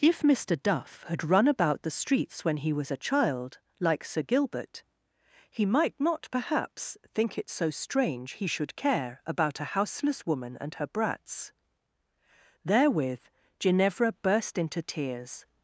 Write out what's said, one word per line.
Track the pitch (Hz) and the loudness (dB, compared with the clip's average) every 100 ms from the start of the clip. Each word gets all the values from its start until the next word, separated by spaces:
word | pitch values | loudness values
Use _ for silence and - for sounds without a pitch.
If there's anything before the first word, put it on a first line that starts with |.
If | 294 339 | 4 6
Mister | 294 277 - 160 | 4 4 2 0
Duff | 202 151 - - - | 2 0 -2 -18 -8
had | 170 151 | -6 4
run | 185 254 | 6 6
about | 269 156 147 | 4 2 0
the | 160 | -4
streets | - - 262 - - | -6 0 0 0 -2
when | 170 151 | -2 0
he | 151 | 0
was | 147 139 | -2 -2
a | 139 | -4
child, | - 285 202 127 127 - _ _ | 0 2 2 0 -6 -12 _ _
like | 175 156 | 0 0
Sir | - 160 | -2 -4
Gilbert, | 147 262 285 123 - - _ _ _ _ _ _ _ | 0 2 2 -4 -8 -16 _ _ _ _ _ _ _
he | - 196 | -2 2
might | 247 320 _ | 2 0 _
not, | 302 330 - | -2 -2 -4
perhaps, | 254 226 302 - - - - _ | -6 -2 -2 -2 -10 -14 -14 _
think | - 220 - | -2 -2 -2
it | - | -8
so | - 160 | -4 -4
strange | - - 269 233 123 127 - | -4 -4 0 0 -2 -10 -6
he | 190 | -6
should | - 151 - | -4 -6 -2
care | 294 196 123 127 - | 0 0 -2 -8 -6
about | 151 151 - | 0 0 -2
a | 147 196 | -4 -2
houseless | 208 - 285 269 - | -2 -2 -2 -2 -2
woman | 139 123 127 | -2 -2 -8
and | 151 - | -8 -6
her | 147 | -6
brats!" | 214 208 - - - - _ _ _ _ _ _ _ _ _ _ _ | -2 -2 -4 -10 -14 -14 _ _ _ _ _ _ _ _ _ _ _
Therewith | 156 214 294 180 131 123 _ _ _ _ | 0 4 4 4 0 -4 _ _ _ _
Ginevra | 190 185 196 - 226 | 4 6 4 2 -2
burst | - 190 214 - - | 0 2 2 0 -4
into | 165 180 | -2 -4
tears. | - - 139 120 123 - - _ | -6 -4 -4 -6 -10 -16 -20 _